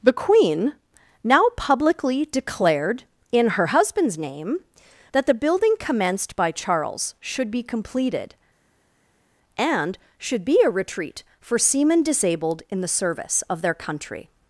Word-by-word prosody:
The 255 - +7
Queen 275 - +3 0.5
now - - +6
publicly 285 0 +1
declared, 215 - 0 0.3
in 235 -1 +4
her 185 -5 +1
husband's 330 - +2
name, 155 - -6 0.5
that 270 0 +1
the 280 - +5
building 365 - +2
commenced 195 -8 -2
by 170 -3 +1
Charles - - -3
should 260 -6 -5
be 245 +1 -4
completed, 255 +2 -4 1.2
and - - 0 0.2
should 245 -3 -4
be 335 - +4
a - - +3
retreat - - -6 0.2
for 235 -2 -2
seamen 300 +7 +4
disabled 165 - 0
in 190 -2 -4
the 180 - -5
service 170 0 0
of 180 -3 -4
their 170 -3 +1
country. 155 -2 -10
240 Hz, 130 wpm, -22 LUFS, 180-290 Hz, 1.2 s, The